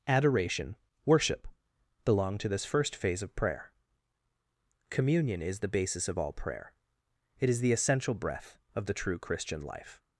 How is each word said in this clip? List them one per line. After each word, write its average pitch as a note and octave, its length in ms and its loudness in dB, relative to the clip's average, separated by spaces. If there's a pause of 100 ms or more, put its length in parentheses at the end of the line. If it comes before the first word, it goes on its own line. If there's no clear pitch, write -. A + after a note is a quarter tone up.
Adoration, A#2+ 680 2 (300)
worship - 420 4 (580)
belong G2 320 2
to A2 100 -4
this G2 160 0
first - 320 -2
phase F#2+ 260 -2
of F#2+ 140 -10
prayer. - 380 -2 (1160)
Communion C3+ 520 2
is F#2 160 -4
the G2 100 -2
basis F#2 400 0
of F2+ 120 -2
all D2 160 -2
prayer. - 400 -8 (640)
It C3 80 2
is A#2+ 140 2
the B2 100 4
essential C3 420 2
breath - 440 -6 (180)
of G2+ 100 -2
the G2 80 -2
true F2 240 -2
Christian E2 440 -6
life. - 400 -12 (180)